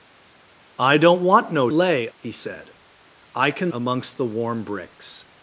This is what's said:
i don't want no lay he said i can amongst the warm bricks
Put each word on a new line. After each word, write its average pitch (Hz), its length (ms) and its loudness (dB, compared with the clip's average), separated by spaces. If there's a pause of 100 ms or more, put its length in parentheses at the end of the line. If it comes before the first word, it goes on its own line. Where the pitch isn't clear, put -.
(760)
i 135 200 4
don't 175 240 6
want 185 300 4
no 135 200 2
lay 156 480 0
he 120 120 -10
said 98 420 -10 (600)
i 131 160 2
can 175 220 -4
amongst 123 500 -4
the 135 80 -2
warm 113 380 -4
bricks - 600 -12 (180)